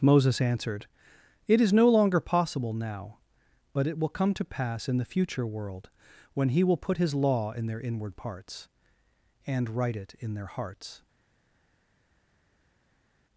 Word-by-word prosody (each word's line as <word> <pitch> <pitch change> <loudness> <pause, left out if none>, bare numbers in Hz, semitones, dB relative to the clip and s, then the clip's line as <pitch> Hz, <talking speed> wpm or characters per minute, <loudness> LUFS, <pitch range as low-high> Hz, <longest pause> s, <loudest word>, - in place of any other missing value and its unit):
Moses 140 -2 +7
answered: 120 -4 -2 0.6
"It 220 +3 +6
is 220 -5 +5
no 225 +3 +8
longer 210 -6 +6
possible 155 -9 -1
now, 110 -1 -7 0.5
but 140 -1 0
it 160 0 -3
will 160 -1 0
come 190 +4 +1
to 200 - -4
pass 125 - -5
in 125 - +1
the 125 - -1
future 180 -6 -2
world, 105 -4 -9 0.4
when 135 -1 +1
He 165 +9 +3
will 180 -2 +4
put 190 +3 -3
His 170 -4 +1
law 130 -6 +1
in 115 -1 -5
their 110 0 -5
inward 110 -6 -6
parts, - - -11 0.8
and 125 -3 -2
write 120 0 -2
it 95 -1 -13
in 110 -3 -7
their 100 -1 -8
hearts." 85 - -10
125 Hz, 155 wpm, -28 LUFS, 110-170 Hz, 0.8 s, no